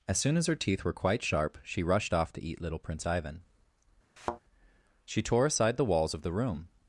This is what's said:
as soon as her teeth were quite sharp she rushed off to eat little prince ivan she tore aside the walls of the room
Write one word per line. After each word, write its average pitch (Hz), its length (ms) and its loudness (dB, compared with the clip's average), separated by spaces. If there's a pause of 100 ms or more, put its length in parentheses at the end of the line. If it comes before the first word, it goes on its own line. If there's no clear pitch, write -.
as 95 120 0
soon - 160 2
as 165 120 2
her 160 80 2
teeth 101 280 0
were 85 100 0
quite 98 300 0
sharp 76 400 0
she - 200 -4
rushed 92 300 2
off 82 200 0
to - 100 -10
eat 80 180 -8
little 80 180 -4
prince 78 260 -8
ivan 85 380 -2 (1600)
she - 180 -2
tore 120 240 2
aside 123 300 2
the 147 80 2
walls 80 300 2
of 78 80 -8
the 85 120 -4
room 95 360 -2 (200)